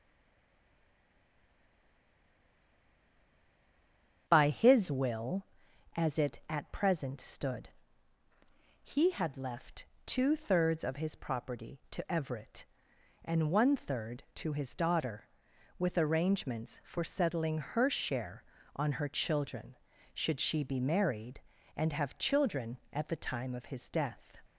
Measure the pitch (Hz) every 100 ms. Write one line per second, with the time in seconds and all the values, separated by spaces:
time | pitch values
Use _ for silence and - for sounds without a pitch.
0 | _ _ _ _ _ _ _ _ _ _
1 | _ _ _ _ _ _ _ _ _ _
2 | _ _ _ _ _ _ _ _ _ _
3 | _ _ _ _ _ _ _ _ _ _
4 | _ _ _ 160 147 143 233 262 185 135
5 | 131 110 117 190 - - - - - -
6 | 165 - 143 - - 156 - - 196 180
7 | 131 135 - - 139 127 - - _ _
8 | _ _ _ _ - - _ _ - -
9 | 349 349 165 135 131 120 - - - -
10 | - - 262 302 - 180 165 160 117 135
11 | 156 - - 127 - 120 117 131 - -
12 | - 135 135 117 104 - - _ _ _
13 | _ _ - 165 156 185 262 285 - 127
14 | 110 123 - - 160 143 135 - 170 175
15 | 131 104 - _ _ _ - - 180 180
16 | 151 160 180 196 - 117 113 - - -
17 | 165 - 170 165 160 156 - 233 269 -
18 | - 131 92 - - - - - 147 135
19 | 147 - - 151 143 113 120 - _ _
20 | - - - 143 - 156 135 135 127 180
21 | 180 107 117 135 - _ - - 156 143
22 | 143 - - 277 277 143 113 123 - 147
23 | - 170 - 120 127 123 - 127 - 165
24 | 131 107 - - -